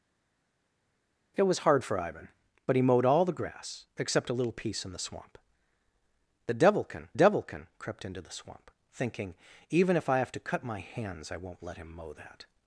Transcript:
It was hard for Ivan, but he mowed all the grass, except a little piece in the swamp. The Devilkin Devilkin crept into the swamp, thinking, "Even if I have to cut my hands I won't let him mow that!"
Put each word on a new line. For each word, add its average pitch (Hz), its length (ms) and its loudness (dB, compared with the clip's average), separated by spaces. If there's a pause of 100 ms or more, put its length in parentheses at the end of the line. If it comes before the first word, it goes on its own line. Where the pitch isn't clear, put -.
(1300)
It 202 80 2
was 185 160 2
hard 139 240 4
for 98 160 -2
Ivan, 85 300 -8 (360)
but 127 100 2
he 131 60 6
mowed 127 240 6
all 147 200 6
the 175 80 -2
grass, - 520 -10 (120)
except - 320 -2
a 127 40 -2
little 120 200 -2
piece - 320 -8
in 95 80 -10
the 87 60 -12
swamp. - 380 -14 (1080)
The 120 60 -2
Devilkin 120 580 2
Devilkin 135 560 2 (120)
crept - 260 -10
into 92 160 -10
the - 100 -20
swamp, - 400 -16 (220)
thinking, 107 420 -6 (340)
"Even 180 280 4
if 147 120 0
I 131 100 4
have 123 140 0
to - 60 -8
cut - 240 -6
my 117 160 -6
hands 92 520 -10
I 90 60 -6
won't 87 260 -12
let 85 140 -10
him 82 160 -14
mow 80 200 -12
that!" - 320 -18 (220)